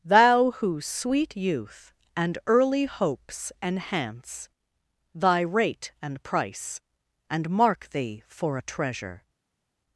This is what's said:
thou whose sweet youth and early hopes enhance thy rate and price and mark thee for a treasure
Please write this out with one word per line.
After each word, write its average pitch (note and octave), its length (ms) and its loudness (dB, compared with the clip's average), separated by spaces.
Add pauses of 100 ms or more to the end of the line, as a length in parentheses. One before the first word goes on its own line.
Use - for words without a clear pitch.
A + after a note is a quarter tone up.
thou A#3+ 460 6
whose F3 380 -4
sweet C#4 500 -2
youth E3+ 560 -4 (240)
and E3+ 300 -2
early C4 380 4
hopes - 640 -4 (100)
enhance E3+ 880 -6 (640)
thy F3 280 4
rate F3 500 -2 (100)
and C#3 220 -8
price - 580 -4 (480)
and D#3+ 220 -2
mark G#3+ 400 2
thee A#2 340 -6
for D3 320 -4
a B2+ 60 -6
treasure A#2 600 -8 (720)